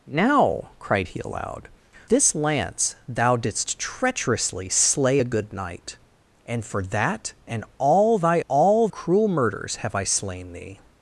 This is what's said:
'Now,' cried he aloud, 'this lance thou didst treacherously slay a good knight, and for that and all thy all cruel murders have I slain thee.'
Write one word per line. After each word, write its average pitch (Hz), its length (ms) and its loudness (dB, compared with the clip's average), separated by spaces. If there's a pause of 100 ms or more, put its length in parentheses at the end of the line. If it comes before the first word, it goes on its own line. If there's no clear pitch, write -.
'Now,' 165 720 2
cried 98 300 0
he - 100 -10
aloud, - 500 -10 (380)
'this - 260 4
lance 147 640 -2 (100)
thou 120 300 2
didst - 420 -4
treacherously - 920 -2
slay 139 500 2
a 135 60 4
good 110 300 -2
knight, 92 440 -10 (480)
and 117 180 -6
for 101 200 -4
that 113 500 -4 (140)
and 113 180 -8 (140)
all 196 400 4
thy 170 300 2
all 202 400 4
cruel 202 420 2
murders 139 480 0
have - 180 -6
I 98 100 -2
slain 90 480 -4
thee.' 87 260 -14 (240)